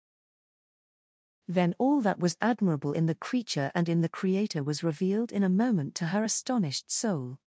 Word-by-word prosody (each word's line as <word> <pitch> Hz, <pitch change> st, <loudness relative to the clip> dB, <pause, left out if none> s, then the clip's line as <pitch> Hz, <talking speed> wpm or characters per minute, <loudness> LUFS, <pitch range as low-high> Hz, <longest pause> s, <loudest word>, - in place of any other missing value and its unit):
Then 180 Hz, -1 st, +2 dB
all 275 Hz, +3 st, +3 dB
that 190 Hz, -7 st, +1 dB
was 175 Hz, -1 st, +1 dB
admirable 180 Hz, -, +1 dB
in 165 Hz, +2 st, +1 dB
the 165 Hz, -, +1 dB
creature 155 Hz, -, -2 dB
and 170 Hz, -1 st, +1 dB
in 170 Hz, 0 st, +2 dB
the 165 Hz, -, +1 dB
Creator 190 Hz, -3 st, -1 dB
was 150 Hz, +1 st, -3 dB
revealed 190 Hz, +8 st, 0 dB
in 200 Hz, -1 st, +1 dB
a 185 Hz, 0 st, +3 dB
moment 215 Hz, -, +1 dB
to 170 Hz, -, -2 dB
her 205 Hz, +6 st, 0 dB
astonished 210 Hz, -, -1 dB
soul. 140 Hz, -, -2 dB
185 Hz, 165 wpm, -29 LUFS, 160-210 Hz, -, all